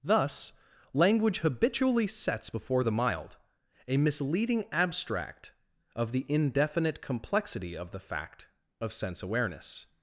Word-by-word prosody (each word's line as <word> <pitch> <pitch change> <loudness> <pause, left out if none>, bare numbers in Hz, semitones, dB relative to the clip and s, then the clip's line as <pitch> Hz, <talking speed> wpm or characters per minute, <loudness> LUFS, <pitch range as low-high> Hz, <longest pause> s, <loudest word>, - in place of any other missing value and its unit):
Thus - - +2 0.3
language 205 +7 +5
habitually 235 - +2
sets 195 - -1
before 130 +3 0
the 115 - +1
mild 120 +3 -1 0.5
a 130 +1 +1
misleading 165 - +2
abstract 175 -1 -1 0.4
of 115 0 -2
the 130 +2 0
indefinite 150 +2 +2
complexity 120 - -2
of 90 0 -9
the 95 - -9
fact 95 - -8 0.3
of 110 -1 -4
sense 95 -5 -2
awareness. 110 -1 -2
140 Hz, 120 wpm, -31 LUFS, 115-185 Hz, 0.5 s, language